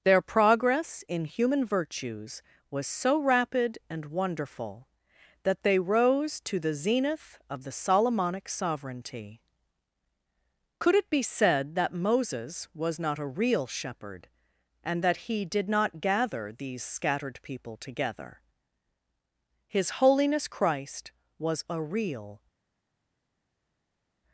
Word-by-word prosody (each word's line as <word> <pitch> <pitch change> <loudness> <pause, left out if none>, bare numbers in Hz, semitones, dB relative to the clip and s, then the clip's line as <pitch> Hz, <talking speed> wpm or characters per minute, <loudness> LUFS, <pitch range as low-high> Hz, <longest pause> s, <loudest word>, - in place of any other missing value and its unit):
Their 190 -1 +8
progress 235 - +4
in 170 -2 -3
human 245 - +1
virtues 135 - -4 0.3
was 140 -1 -4
so 265 +4 +2
rapid 245 -3 +2
and 160 -1 -8
wonderful 145 - -5 0.6
that 190 -1 +1
they 200 -2 +4
rose 245 - +3
to 190 - -3
the 160 -2 -1
zenith 255 - -1
of 140 -2 -8
the 135 - -10
Solomonic 190 - +1
sovereignty. 125 - -6 1.4
Could 345 +2 +5
it 405 - +4
be 295 -3 +3
said 155 - +2
that 180 - +1
Moses 175 - -1
was 165 0 -3
not 155 -3 -2
a 145 - -5
real 210 - 0
shepherd 105 -7 -9 0.6
and 170 +2 -3
that 175 -2 +3
he 220 -4 -4
did 200 +3 -2
not 210 -6 +1
gather 195 - 0
these 125 +1 -9
scattered 140 +2 -3
people 120 -5 -11
together? 130 +1 -7 1.3
His 190 -3 0
Holiness 285 +2 +5
Christ 140 -4 -2 0.3
was 160 -2 -2
a 165 -2 -3
real 150 - -5
175 Hz, 115 wpm, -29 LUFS, 140-225 Hz, 1.4 s, Their